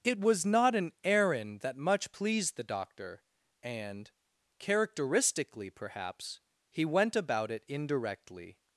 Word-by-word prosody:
It 245 -2 +2
was 205 -3 +4
not 230 +4 +5
an 175 -7 -1
errand 175 - +2
that 130 +4 -5
much 190 +8 0
pleased 210 -3 -1
the 120 - -7
doctor, 95 -4 -8 0.4
and, 105 -4 -9 0.5
characteristically 155 - +1
perhaps, - - -9 0.3
he 160 - -1
went 195 +8 +3
about 110 - 0
it 110 -1 -7
indirectly. 130 -11 -6
160 Hz, 125 wpm, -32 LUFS, -, 0.5 s, not